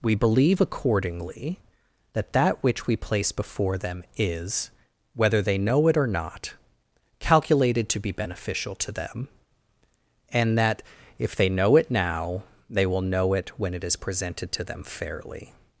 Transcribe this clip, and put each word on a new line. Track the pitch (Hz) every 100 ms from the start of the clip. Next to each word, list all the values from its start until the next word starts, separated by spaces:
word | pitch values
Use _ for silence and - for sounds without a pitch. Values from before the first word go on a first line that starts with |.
We | 113
believe | 107 117 117 151 190
accordingly | 196 - 131 104 92 85 85 - 147 185 _ _ _ _ _
that | 110 -
that | 131 165 -
which | 131 - -
we |
place | 110 - 104 -
before | - - - 95 95
them | 90 90 - -
is, | 98 82 87 - - _ _ _ _
whether | - 110 107
they | 101 98
know | 101 135 160
it | 156
or | 131
not, | 87 80 - - - _ _ _ _ _ _
calculated | - 160 - 147 123 120 107
to | 107
be | 101
beneficial | 92 90 90 - 90 -
to | 98 -
them, | - 80 110 135 _ _ _ _ _ _ _ _ _ _
and | 123 113 113
that | 113 110 - - - -
if | -
they | - 95
know | 92 101
it | 147 -
now | 113 87 82 82 92 - _ _
they | 101
will | 95 92
know | 95 92 95
it | 95 - -
when | 95
it | 87
is | 87
presented | - - 90 90 - 92
to | -
them | - 78
fairly. | 76 - 78 78 - - - - _ _